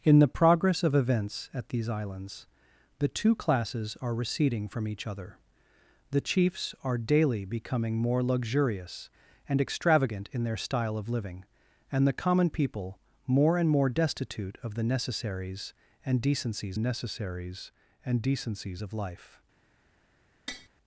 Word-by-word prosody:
In 150 -1 +9
the 150 0 +10
progress 170 +5 +5
of 160 -4 +2
events 120 -6 +1
at 125 -5 -7
these 115 -2 -2
islands, 100 -3 -7 0.5
the 145 - +2
two 220 +9 +3
classes 115 - -1
are 120 -2 -2
receding 120 -2 0
from 110 +2 -5
each 105 -1 -6
other; 100 -4 -9 0.7
the 140 0 +2
chiefs 180 +2 +1
are 130 -2 0
daily 120 -3 +3
becoming 115 +1 -3
more 120 +2 +1
luxurious 125 -6 -1 0.4
and 140 0 +2
extravagant 135 - +2
in 120 -2 -3
their 115 -1 -2
style 115 -4 -2
of 105 0 -6
living, 100 -6 -5 0.5
and 135 0 +4
the 140 - +3
common 180 +2 +3
people 105 - -4 0.3
more 145 +7 +5
and 165 -2 +3
more 140 -3 +4
destitute 130 -9 -2
of 115 -3 -6
the 115 +1 -3
necessaries 105 -6 -3 0.3
and 130 -1 +1
decencies 115 -7 -2
necessaries 100 -6 -5 0.3
and 125 -2 0
decencies 110 -7 -3
of 105 - -8
life. 100 -5 -9
120 Hz, 140 wpm, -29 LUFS, 105-140 Hz, 0.7 s, the